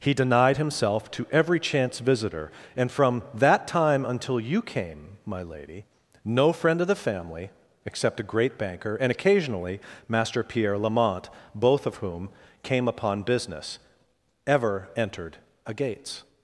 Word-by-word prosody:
He 140 +1 +2
denied 130 0 +5
himself 110 -8 -1
to 120 - -7
every 160 +3 +4
chance 145 -8 0
visitor, 105 -11 -1 0.2
and 125 -1 0
from 125 -2 +2
that 135 +6 +5
time 150 -5 +3
until 125 0 -2
you 160 - -1
came, 85 - -8
my 95 -4 -7
lady, 85 -2 -14 0.4
no 135 +10 +4
friend 165 0 +2
of 175 - +1
the 205 - +3
family, 85 - -6 0.3
except - - -2
a - - -4
great 115 +4 0
banker, 105 +1 -5
and 130 +1 +1
occasionally 120 - +1 0.3
Master 115 +1 0
Pierre 105 -4 -1
Lamont, 110 -3 +1 0.3
both 125 +6 +3
of - - -3
whom 95 -2 -8 0.3
came 125 -2 0
upon 100 -3 -2
business, 125 +1 -3 0.7
ever 110 -9 +1
entered 95 -8 -5 0.3
a - - -8
gates. - - -6
120 Hz, 145 wpm, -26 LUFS, 100-135 Hz, 0.7 s, denied